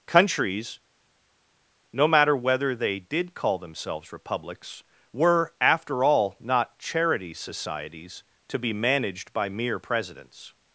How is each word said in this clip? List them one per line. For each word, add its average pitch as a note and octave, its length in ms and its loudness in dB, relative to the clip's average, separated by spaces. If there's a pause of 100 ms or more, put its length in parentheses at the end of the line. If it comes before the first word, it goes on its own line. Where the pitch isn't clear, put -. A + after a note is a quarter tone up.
Countries, A#2 720 2 (1120)
no C#3 140 4
matter D3 280 6
whether C3 400 0
they G#2+ 240 -2
did E3+ 340 -6
call G2+ 240 0
themselves E2 560 -8
republics, E2+ 720 -8 (280)
were, E3 500 2
after C3+ 420 2
all, B2 360 2
not A#2+ 400 -2
charity C#3 540 -2
societies D#2+ 920 -10 (240)
to B2+ 120 -4
be A2+ 140 -2
managed A2 600 -2
by G#2 160 -2
mere G#2+ 300 -4
presidents. E2+ 760 -6 (220)